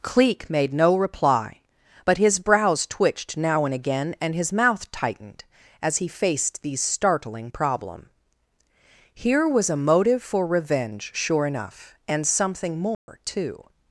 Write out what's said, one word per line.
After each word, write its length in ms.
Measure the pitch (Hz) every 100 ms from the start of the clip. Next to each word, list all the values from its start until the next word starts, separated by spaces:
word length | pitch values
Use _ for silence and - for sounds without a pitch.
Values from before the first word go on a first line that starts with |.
Cleek 480 | - 247 254 - -
made 240 | 151 135
no 240 | 143 165 185
reply, 640 | 190 - 143 123 110 - _ _ _ -
but 140 | - 180
his 200 | 214 202
brows 480 | 196 208 208 156 -
twitched 500 | - 180 - - 156
now 280 | 160 156
and 100 | 143
again 400 | 127 135 135 151 -
and 140 | 160
his 180 | 165 170
mouth 380 | 202 247 208 -
tightened, 520 | - 123 104 104 - - _ _ _
as 140 | 156 -
he 120 | 180
faced 540 | - 196 147 - -
these 200 | 147 135
startling 680 | - - 202 160 117 113 117
problem. 600 | - 147 127 95 85 - _ _ _ _ _ _ _ _ _ _
Here 340 | - 233 277 320
was 220 | 254 190
a 80 | 147
motive 440 | 143 165 208 247
for 240 | - 202
revenge 680 | 175 175 151 143 117 104 -
sure 320 | - - 156 147
enough 480 | 135 101 - - _ -
and 200 | 151 151
something 520 | - 190 185 180 160
more, 400 | 196 220 - -
too. 400 | - - 151 - - _ _